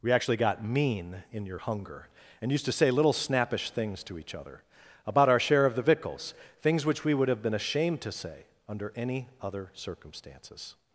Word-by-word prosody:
We 120 - 0
actually 125 -1 +3
got 115 -1 0
mean 105 -7 -2
in 105 -3 -8
your 95 -1 -9
hunger, 105 -1 -8 0.3
and 125 +5 -2
used 145 -1 0
to - - 0
say 130 - +4
little 150 +2 +4
snappish 125 -3 0
things 105 -5 -5
to 90 - -12
each 80 - -12
other, - - -14 0.4
about 140 -2 +5
our 125 -1 +6
share 140 0 +5
of 130 - +1
the 125 - -1
victuals; 160 +1 +1 0.3
things 155 -1 +2
which 155 0 0
we 150 -1 +3
would 135 -1 +2
have 125 -4 0
been 115 -1 -2
ashamed 145 +8 -1
to - - -7
say - - -11 0.2
under 105 0 -8
any 125 +1 -5
other 100 -1 -8
circumstances. 95 - -14
125 Hz, 195 wpm, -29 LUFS, 105-140 Hz, 0.4 s, our